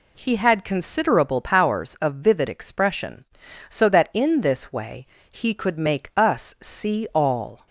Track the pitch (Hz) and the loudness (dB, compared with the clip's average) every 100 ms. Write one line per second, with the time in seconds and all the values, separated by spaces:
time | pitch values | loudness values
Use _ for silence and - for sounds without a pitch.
0 | _ - - 226 233 214 - 190 - - | _ -10 -4 2 2 2 0 -2 0 0
1 | 320 202 139 127 - 190 160 98 82 - | 2 2 2 -2 2 2 4 0 -6 -4
2 | 151 139 165 185 131 - - - 196 - | -4 0 0 2 -2 -4 -6 -2 -2 -2
3 | 76 57 _ _ - - - - 214 190 | -10 -12 _ _ -20 -20 -10 0 4 4
4 | 151 214 285 320 147 127 - 123 110 123 | 4 0 0 2 0 -2 -4 -8 -10 -14
5 | - _ _ - 233 214 190 160 156 143 | -18 _ _ -6 -4 -2 -4 -2 -2 -2
6 | - - 214 143 - - - - 214 214 | -2 2 2 2 -4 -4 -4 -2 -2 -4
7 | 220 160 143 123 110 113 _ | -2 0 0 0 -6 -14 _